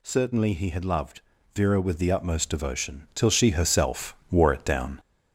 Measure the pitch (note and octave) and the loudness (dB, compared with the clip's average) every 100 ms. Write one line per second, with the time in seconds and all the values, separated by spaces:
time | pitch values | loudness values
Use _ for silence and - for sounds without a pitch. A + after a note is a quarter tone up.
0 | - C3 B2 A#2+ A2 E2 F#2 F2 F#2 E2 | -2 -2 0 0 0 -2 -4 -4 -4 -4
1 | C#2+ - _ _ _ - G2+ G2+ F#2 E2 | -4 -14 _ _ _ 0 2 2 0 -2
2 | F2 F2+ F2 D#2+ - D2+ C#2+ B1+ - C#2 | 0 0 -2 -4 -2 -4 -6 -6 -10 -12
3 | - - A2+ - A#2+ E2 E2+ - C#2 - | -16 0 2 4 2 2 0 2 0 -4
4 | - - _ F2+ D#2 C2 - C2+ C2 C#2 | -12 -16 _ 4 4 4 -2 -4 -4 -12
5 | _ _ _ | _ _ _